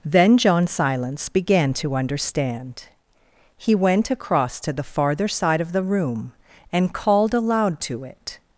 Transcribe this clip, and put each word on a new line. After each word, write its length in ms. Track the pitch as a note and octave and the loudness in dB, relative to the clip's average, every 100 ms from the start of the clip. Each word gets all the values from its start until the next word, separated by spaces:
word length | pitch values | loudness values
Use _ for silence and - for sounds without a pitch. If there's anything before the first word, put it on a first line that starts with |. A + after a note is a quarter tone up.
Then 360 | D#3 F3 F#3+ A#3+ | 2 4 6 6
John 260 | G#3 E3+ | 6 2
Silence 640 | F3 - C#3+ C3 B2 C#3 - | 0 0 0 0 -4 -8 -2
began 460 | F#3+ F3+ F#3+ C#3+ | -2 2 2 2
to 200 | C3 D3 | 0 -2
understand. 880 | C3+ C3 C#3+ - - C3+ A#2 B2+ A#2+ - _ _ _ _ _ _ _ | -2 -2 -4 -4 -4 -4 -4 -10 -16 -20 _ _ _ _ _ _ _
He 160 | - | 0
went 360 | G#3+ F#3 F#3 - | 2 4 2 0
across 480 | B3+ - E3 B2 - | -6 0 0 0 -4
to 120 | - | -6
the 120 | C3+ | -6
farther 440 | C#3 - C#3+ D3 G#3 | -6 -2 -2 0 -4
side 320 | - E3+ D#3+ | -2 -2 0
of 140 | E3+ | -2
the 100 | F#3 | -4
room 480 | F#3 G3+ D3 A2+ B2 _ _ - - | -2 -2 -2 -4 -8 _ _ -20 -6
and 220 | F3 F#3 | -2 -2
called 400 | - - G3+ G#3+ | 0 2 2 2
aloud 480 | A#3+ A3+ A3+ G#3 D#3 | 0 0 0 0 -2
to 240 | - A#2+ | -8 -8
it. 340 | C3 - - - _ | -10 -14 -16 -16 _